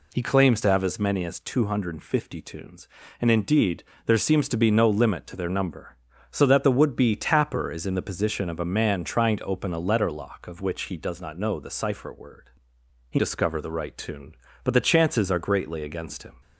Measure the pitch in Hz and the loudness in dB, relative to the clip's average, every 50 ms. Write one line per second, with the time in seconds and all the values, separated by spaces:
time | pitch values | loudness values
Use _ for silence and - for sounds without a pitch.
0 | _ _ - 135 120 - - 135 135 135 117 - - 101 95 95 95 92 - - | _ _ -4 -4 -2 2 4 6 6 6 4 4 2 2 2 4 2 0 -2 0
1 | 104 101 101 95 87 85 - - _ - - 127 113 101 104 104 95 87 80 76 | 0 0 0 0 -2 -4 -8 -10 _ -4 -2 0 0 0 0 -2 -2 -4 -6 -8
2 | - - - 117 - _ - 80 - - - 82 85 85 87 87 - _ _ - | -6 -2 -2 -2 -2 _ -12 -12 -12 -12 -14 -14 -14 -14 -18 -20 -20 _ _ -20
3 | - - - _ 123 117 113 110 104 - 151 151 117 90 85 - - _ - - | -20 -20 -10 _ 2 4 4 4 4 4 4 4 4 2 0 -4 -8 _ -20 -8
4 | _ - 113 107 - - 156 151 143 - - 113 117 110 107 110 113 113 101 107 | _ 2 2 2 4 4 2 2 2 0 0 2 4 4 4 4 4 4 4 4
5 | 117 110 95 76 - - - 92 87 87 92 98 98 90 - - - - - _ | 2 2 2 -2 -6 -12 -8 -6 -4 -2 -2 -2 -2 -4 -6 -10 -18 -20 -20 _
6 | _ _ _ _ _ _ - - 143 127 135 139 - 139 123 127 156 147 120 127 | _ _ _ _ _ _ 0 2 4 4 4 4 4 4 4 4 2 2 4 2
7 | 127 117 104 - - - 160 151 147 - - 85 73 73 76 82 85 98 92 92 | 2 2 2 0 0 0 2 2 2 0 -4 -4 -4 -4 -6 -6 -4 -2 -2 -2
8 | - - 92 82 101 107 - - 98 87 82 80 85 85 92 107 113 107 101 90 | -4 -4 -4 -2 -2 -2 0 -2 -4 -4 -2 -4 -2 0 0 2 2 2 0 0
9 | 85 - - 120 117 113 107 101 - 95 98 - - 95 87 82 87 95 107 117 | -4 -2 0 0 2 2 0 -2 -2 -4 -4 -4 -2 -4 -4 -2 0 0 2 2
10 | 107 87 76 76 71 - - - - - 85 87 95 95 87 - - - 95 80 | 0 -2 -2 -6 -10 -12 -14 -16 -14 -14 -12 -4 -2 -2 -2 -2 -4 -8 -8 -6
11 | - 92 87 80 90 78 76 85 104 110 95 76 69 - - - - 107 104 - | -6 -6 -6 -6 -10 -10 -6 -4 -2 -2 -2 -4 -6 -8 -6 -4 -4 -4 -4 -4
12 | - 71 60 - - 71 62 - - - _ _ _ _ _ _ _ _ _ _ | -8 -12 -12 -12 -16 -18 -18 -20 -20 -20 _ _ _ _ _ _ _ _ _ _
13 | _ _ - 147 104 - - - 101 82 78 78 73 80 80 82 78 73 - - | _ _ -2 -2 -2 -2 0 -2 -2 0 0 -2 -4 -4 -4 -4 -6 -6 -10 -12
14 | - - 76 71 69 73 - _ _ - - - - 123 117 123 - - - 165 | -10 -10 -10 -10 -12 -16 -20 _ _ -20 -20 -6 -4 2 2 2 2 4 4 4
15 | 165 147 - 120 101 85 92 87 85 - 101 98 - - 82 80 76 76 78 82 | 4 4 2 0 2 2 0 0 0 0 0 -2 -2 -4 -6 -6 -6 -6 -6 -8
16 | 82 76 - - - - - - _ _ _ | -8 -8 -12 -14 -16 -18 -20 -20 _ _ _